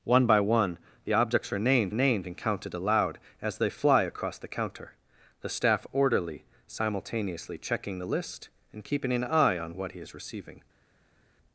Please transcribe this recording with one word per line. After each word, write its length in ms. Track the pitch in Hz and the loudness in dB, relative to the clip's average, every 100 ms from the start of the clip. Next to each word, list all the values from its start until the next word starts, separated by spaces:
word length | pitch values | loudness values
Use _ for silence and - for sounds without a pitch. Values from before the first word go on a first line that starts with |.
One 220 | - 123 | 6 4
by 140 | 120 107 | 8 6
one 400 | 101 117 98 85 - _ | 6 4 2 -2 -14 _
the 100 | - | 0
objects 380 | 107 117 113 - | 2 2 0 0
are 80 | 98 | -2
named 360 | 117 135 98 | 2 2 2
named 360 | 107 135 110 90 | 0 0 0 -4
and 100 | 87 | -4
counted 380 | 113 98 95 | -2 -2 -4
aloud, 440 | 87 95 110 90 - - _ | -4 2 2 2 -4 -18 _
as 160 | 107 - | -6 -2
they 120 | 107 | -2
fly 340 | - 147 127 | 2 4 4
across 360 | 92 - 95 - | 2 -4 -6 -6
the 80 | - | -10
counter, 480 | - 107 - - _ _ _ - _ | -4 -6 -6 -16 _ _ _ -20 _
the 80 | 98 | -8
staff 380 | - 120 107 - | 0 2 2 0
orderly 540 | 139 139 113 85 76 _ _ _ | 2 4 2 0 -8 _ _ _
simultaneously 920 | - 110 104 - 113 101 85 - 85 | -2 -2 -2 -2 -4 -2 -4 -8 -10
checking 400 | - 117 - 92 | -4 -4 -4 -6
the 60 | |
list 440 | 90 151 - - - _ _ | -2 -4 -4 -12 -18 _ _
and 120 | 110 | -16
keeping 280 | - 143 123 | -4 -2 0
an 100 | 123 | -2
eye 360 | 123 160 131 87 | 2 4 4 2
on 160 | 82 | -4
what 180 | 90 95 | -4 -6
he 60 | 90 | -6
is 160 | 82 | -12
receiving. 480 | 76 - 107 85 - _ _ _ _ _ _ _ _ _ | -12 -10 -10 -10 -18 _ _ _ _ _ _ _ _ _